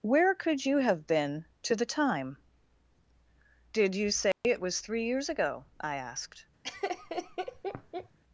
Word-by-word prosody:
Where 310 - +6
could 315 -7 0
you 275 +1 +4
have 200 - +3
been 155 -1 +1 0.2
to 235 - +3
the 240 - +1
time?" 235 - 0 1.4
"Did 205 -4 +4
you 205 +1 +1
say 205 +3 +3
it 245 - +3
was 180 -1 -1
three 230 +1 -2
years 265 +5 0
ago?" 330 - -1
I - - -3
asked. - - -8
225 Hz, 130 wpm, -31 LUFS, 185-275 Hz, 1.4 s, Where